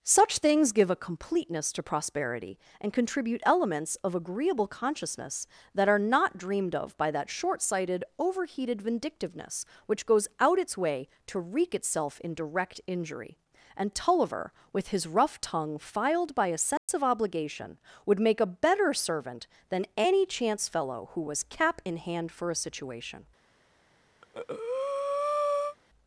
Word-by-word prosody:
Such 415 +2 +8
things 300 -3 +6
give 210 -3 +5
a 185 - +3
completeness 170 - -3
to - - -5
prosperity, 145 -9 -3 0.2
and 210 +1 -3
contribute 235 0 0
elements 170 - +3
of 190 -2 -1
agreeable 210 - 0
consciousness 260 +8 -4 0.3
that 200 0 +4
are 205 0 +7
not 215 -1 +3
dreamed 190 -1 -2
of 145 - -4
by 155 0 +1
that 145 -2 -3
short 370 +2 -2
sighted, 185 -3 +1
overheated 295 - -2
vindictiveness 235 +9 -5 0.2
which 215 - -2
goes 215 -2 +6
out 285 +9 +6
its 365 -3 0
way 145 -7 -2 0.2
to 195 - -4
wreak 285 - -1
itself 150 -3 -1
in 170 -1 -6
direct 165 +4 -4
injury. 170 -3 -7 0.4
And 200 +1 -2
Tulliver, 350 +8 +1 0.2
with 195 -3 -2
his 190 -5 -1
rough 225 - +3
tongue 155 -3 -3
filed 285 - 0
by 200 - +3
a 170 -2 -1
sense 290 - +1
of 345 - -1
obligation, 205 - -1 0.3
would 205 0 +4
make 220 0 +4
a 225 - +5
better 315 - +3
servant 130 - -2 0.2
than 190 +1 -2
any 385 +2 +6
chance 230 - 0
fellow 140 -6 -4
who 175 - -5
was 150 -2 -2
cap 325 +1 +1
in 175 -3 -5
hand 170 -1 -5
for 175 0 -5
a 165 - -3
situation. 135 -7 -6
200 Hz, 145 wpm, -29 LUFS, 165-275 Hz, 0.4 s, Such